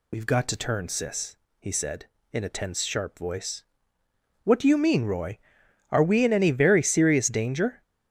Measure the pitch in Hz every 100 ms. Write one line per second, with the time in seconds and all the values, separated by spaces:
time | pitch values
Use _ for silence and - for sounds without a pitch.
0 | _ 113 113 123 - - - 107 90 -
1 | 78 - - _ _ _ 101 - 73 85
2 | - _ _ 120 98 - 95 85 - 110
3 | 95 _ 87 92 - - _ _ _ _
4 | _ _ _ _ - 240 277 294 320 220
5 | 110 90 85 107 _ _ _ _ _ -
6 | 160 214 247 208 185 127 147 196 - -
7 | 160 147 - 110 117 139 226 - _ _
8 | _